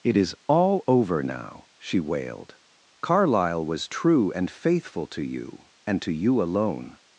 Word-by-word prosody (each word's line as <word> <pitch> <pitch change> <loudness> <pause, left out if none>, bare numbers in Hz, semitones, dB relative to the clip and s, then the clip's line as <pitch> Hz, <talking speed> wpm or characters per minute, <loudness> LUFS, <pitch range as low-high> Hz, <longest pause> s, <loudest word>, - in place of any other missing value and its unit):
"It 120 -4 +2
is 95 -3 +2
all 180 +6 +4
over 120 - +3
now," 65 -2 -9
she - - -2
wailed. 65 -1 -7 0.4
"Carlyle 85 -2 +2
was 80 -1 -4
true 165 -1 +2
and 90 0 -3
faithful 170 0 -2
to - - -8
you, 65 -2 -10
and - - -1
to - - -3
you 115 +10 +2
alone. 90 -6 -3
90 Hz, 150 wpm, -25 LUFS, 80-130 Hz, 0.4 s, all